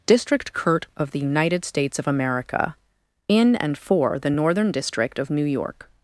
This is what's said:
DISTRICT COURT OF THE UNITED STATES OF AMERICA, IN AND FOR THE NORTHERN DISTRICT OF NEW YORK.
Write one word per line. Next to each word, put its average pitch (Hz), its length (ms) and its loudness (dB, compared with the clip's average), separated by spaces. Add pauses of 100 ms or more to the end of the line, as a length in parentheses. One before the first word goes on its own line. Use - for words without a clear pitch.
DISTRICT 247 460 4
COURT - 340 0 (100)
OF 143 140 -4
THE 147 80 -4
UNITED 156 440 0
STATES - 360 -4
OF 143 80 -4
AMERICA, 131 680 -2 (520)
IN 233 280 4
AND 147 220 -2
FOR 135 400 0
THE 143 140 -2
NORTHERN 170 420 2
DISTRICT 123 460 -4
OF 135 100 -4
NEW 147 160 0
YORK. 135 460 -4 (140)